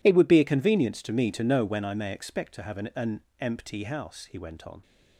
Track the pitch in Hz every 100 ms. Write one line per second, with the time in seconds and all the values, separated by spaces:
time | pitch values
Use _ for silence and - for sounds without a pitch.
0 | 214 180 165 170 143 139 180 214 117 101
1 | - 110 113 - 117 135 104 104 101 104
2 | 101 98 - - - - 98 101 101 -
3 | 117 107 _ _ 123 117 - 104 104 147
4 | 95 - - 95 85 80 - 85 _ _
5 | _